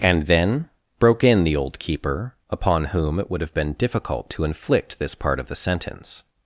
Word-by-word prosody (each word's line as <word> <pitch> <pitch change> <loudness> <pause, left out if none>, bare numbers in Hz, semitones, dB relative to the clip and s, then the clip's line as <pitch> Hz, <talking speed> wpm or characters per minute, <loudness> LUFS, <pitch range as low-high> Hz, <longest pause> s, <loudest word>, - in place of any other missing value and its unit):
"And 85 -4 +5
then?" 95 - +3 0.3
broke 115 0 +5
in 115 -8 +7
the 80 -2 +2
old 70 -2 -3
keeper, 110 - -4 0.2
upon 80 -2 +1
whom 80 +2 -1
it 100 - -4
would 90 - -4
have 80 -1 -5
been 75 -1 -1
difficult 75 - -3
to 80 - -2
inflict 75 0 -1
this - - -2
part 70 -2 -1
of 65 - -8
the - - -8
sentence. 90 -2 -1
85 Hz, 195 wpm, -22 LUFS, 75-95 Hz, 0.3 s, in